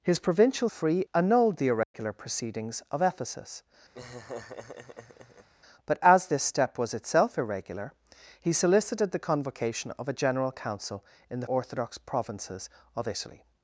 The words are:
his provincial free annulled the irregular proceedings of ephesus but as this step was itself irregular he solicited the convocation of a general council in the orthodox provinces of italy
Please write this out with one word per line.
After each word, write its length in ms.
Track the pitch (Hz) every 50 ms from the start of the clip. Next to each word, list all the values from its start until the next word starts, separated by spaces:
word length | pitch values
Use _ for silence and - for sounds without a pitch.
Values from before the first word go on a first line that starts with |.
| _
his 160 | - 175 -
provincial 480 | - 190 170 196 220 262 262 - 247
free 400 | 214 - - - 160 160 185 - _
annulled 440 | - 170 175 190 226 247 240 220 175
the 100 | - 135
irregular 460 | 131 120 110 110 _ _ - 110 107
proceedings 720 | 104 - - 117 - - 123 113 107 113 110 113 117 - - _
of 100 | - 147
ephesus 640 | 180 185 - - 123 - - - - - - - _ _ _ - - _ _ 123 123 123 123 123 110 - 131 117 113 - 127 - 113 120 - - 123 131 - - 117 117 - - - - - - - _ _ _ - - - _ _
but 120 | - 151 -
as 280 | - 170 185 185 - -
this 160 | 151 139 -
step 340 | - - - 131 120 _ -
was 160 | 120 113 -
itself 420 | 110 - - - 160 202 240 -
irregular 580 | 170 127 107 101 95 - - 90 98 101 139 _ _ _ _ - - - - - _
he 120 | _ 170
solicited 580 | 165 - - 175 185 214 214 - 240 214 214 185
the 160 | 180 165 -
convocation 640 | - 156 147 135 135 - - 120 117 110 - - - - -
of 100 | 120 139
a 60 | 127
general 380 | - 143 135 127 131 131 131
council 520 | 127 - - 123 104 101 - - 104 98 _ _ - _ _ _
in 80 | - 127
the 80 | 120
orthodox 520 | - 127 127 123 - - 135 120 - - -
provinces 720 | _ - - 123 113 - 107 98 - - 92 98 - - _ - _ _ _
of 120 | 117 117 113
italy 360 | 98 - - - - - _ _ _ _